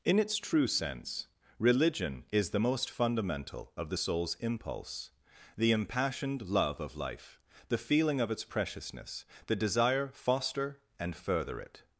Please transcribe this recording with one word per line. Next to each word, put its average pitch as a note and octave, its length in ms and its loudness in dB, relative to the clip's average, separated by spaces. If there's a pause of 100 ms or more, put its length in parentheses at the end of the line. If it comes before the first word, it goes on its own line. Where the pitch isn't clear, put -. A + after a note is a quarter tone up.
In F3+ 140 6
its G#3 200 2
true D3+ 280 2
sense - 600 -4 (320)
Religion A#2+ 720 4
is G#2 200 2
the G#2 80 2
most B2+ 300 0
fundamental F#2+ 840 -2
of D#2+ 140 -4
the F2 80 -2
soul's F2 440 -2
impulse, G#2+ 720 -6 (460)
the A2+ 160 4
impassioned B2+ 680 -2
love F2 400 2
of D2 160 -8
life, C2+ 420 -8 (300)
the A#2 80 2
feeling D3+ 420 2
of A2 100 0
its A2 140 -4
preciousness, - 800 -6 (220)
the A2 100 2
desire A#2 560 2
foster C3+ 680 -2 (200)
and F2 160 -2
further C2 440 -2
it. - 240 -16 (160)